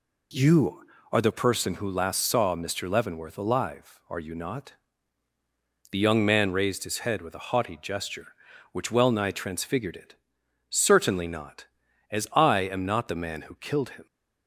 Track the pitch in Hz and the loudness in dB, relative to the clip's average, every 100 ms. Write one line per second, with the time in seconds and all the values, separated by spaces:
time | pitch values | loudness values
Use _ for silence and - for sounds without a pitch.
0 | _ _ _ 139 143 170 98 - - - | _ _ _ 2 6 6 4 -2 -20 -20
1 | _ 117 110 - 123 117 104 85 98 92 | _ 2 2 2 2 2 -2 -4 -4 -2
2 | 92 - - 123 98 85 82 - 92 104 | -2 0 0 2 2 0 -6 -6 0 0
3 | 113 82 80 - 104 127 95 71 - _ | 0 -8 -10 -6 0 0 -2 -8 -20 _
4 | _ 87 78 82 85 127 - _ _ _ | _ -10 -8 -8 -8 -10 -14 _ _ _
5 | _ _ _ _ _ _ _ _ _ 98 | _ _ _ _ _ _ _ _ _ 0
6 | 107 110 104 107 101 92 101 92 90 - | 4 4 4 4 2 0 -2 -4 -8 -6
7 | 120 101 82 76 - 123 117 82 - 98 | -4 -4 -8 -14 -2 -2 -2 -10 -8 -8
8 | - - - _ - - _ 90 - 117 | -8 -12 -16 _ -20 -20 _ -8 -2 4
9 | 127 107 101 - 104 90 - 135 98 - | 4 4 0 -4 -8 -8 -4 -4 -4 -12
10 | - - _ _ _ _ _ - - 196 | -20 -20 _ _ _ _ _ -2 4 4
11 | - 92 85 80 71 - - _ _ _ | 4 -2 -4 -8 -12 -18 -20 _ _ _
12 | _ 104 - - 156 101 95 95 92 107 | _ -8 -2 2 4 4 0 -2 -2 -2
13 | - 85 85 78 - - - 147 127 - | -2 -4 -4 -8 -12 -16 -4 -4 -4 -10
14 | - _ _ _ | -20 _ _ _